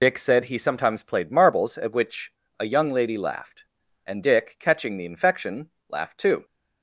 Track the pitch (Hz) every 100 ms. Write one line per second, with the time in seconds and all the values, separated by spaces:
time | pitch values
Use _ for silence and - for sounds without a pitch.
0 | 131 - - 123 123 120 147 127 123 110
1 | - 104 80 147 185 98 110 - 113 117
2 | 113 - - _ _ _ 110 135 156 127
3 | 117 110 82 - - _ _ _ _ _
4 | - 101 135 113 - _ 175 156 120 95
5 | 87 85 180 185 - 107 160 _ _ 73
6 | 82 - 196 139 - _ _ _